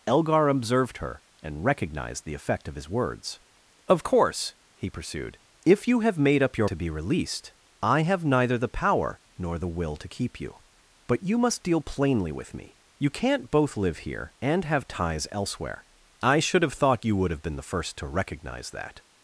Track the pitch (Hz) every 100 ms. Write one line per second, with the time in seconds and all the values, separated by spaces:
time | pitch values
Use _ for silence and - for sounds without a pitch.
0 | - 139 160 156 147 139 113 127 127 -
1 | 67 58 _ _ 78 73 104 143 85 76
2 | 60 60 - 73 - 110 - 71 73 110
3 | 95 53 - - _ _ _ _ - 180
4 | - 247 107 - - _ _ _ 95 -
5 | - 78 58 - _ _ 156 202 - 247
6 | 226 170 139 143 135 - 104 82 85 78
7 | 82 160 76 - - _ _ _ 104 143
8 | 160 190 156 127 123 123 117 - 190 160
9 | 67 - _ - 87 85 90 82 80 76
10 | - - 123 - 62 - _ _ _ _
11 | - 120 185 233 240 - 180 165 - -
12 | 139 123 82 67 - - - _ _ _
13 | 143 - 247 277 123 151 147 - 95 76
14 | 78 57 60 _ 127 175 156 151 - -
15 | 85 92 - 101 101 - 69 50 - _
16 | _ _ 120 151 - 180 160 - 139 123
17 | 113 101 92 78 85 71 - 92 - -
18 | 69 85 92 78 67 62 - 50 - -
19 | _ _